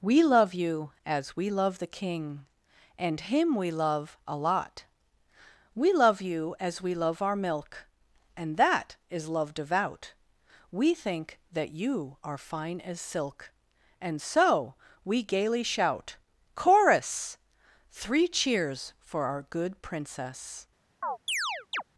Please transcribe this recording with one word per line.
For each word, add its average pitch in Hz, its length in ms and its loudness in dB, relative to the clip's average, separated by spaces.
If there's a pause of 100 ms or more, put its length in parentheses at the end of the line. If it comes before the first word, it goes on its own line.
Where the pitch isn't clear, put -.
We 254 200 6
love 226 320 6
you 165 340 -2 (160)
as 147 300 -2
we 196 160 -2
love 190 260 0
the 175 160 -8
King, 151 520 -8 (520)
And 160 220 -2
him 294 340 2
we 190 160 0
love 156 480 -2 (100)
a 147 80 -6
lot! 160 500 -2 (920)
We 320 180 4
love 220 300 6
you 165 360 -4
as 180 220 -4
we 180 140 -2
love 165 260 0
our 202 140 0
milk! 175 500 -4 (500)
And 160 220 -6
that 262 380 2 (160)
is 156 160 -6
love 156 260 -2
devout; 160 600 -4 (580)
We 285 240 2
think 170 420 -8 (160)
that 160 180 -2
you 160 520 -6
are 143 160 -8
fine 165 420 -8
as 175 180 -10
silk, - 520 -8 (500)
And 165 180 -6
so 247 540 2 (320)
we 220 160 0
gaily 214 400 0
shout: 185 540 -2 (400)
CHORUS 359 840 4 (540)
Three 302 360 0
cheers 180 680 -2 (100)
for 151 220 -4
our 139 260 -4
good 175 320 -4
Princess! - 840 -10 (1300)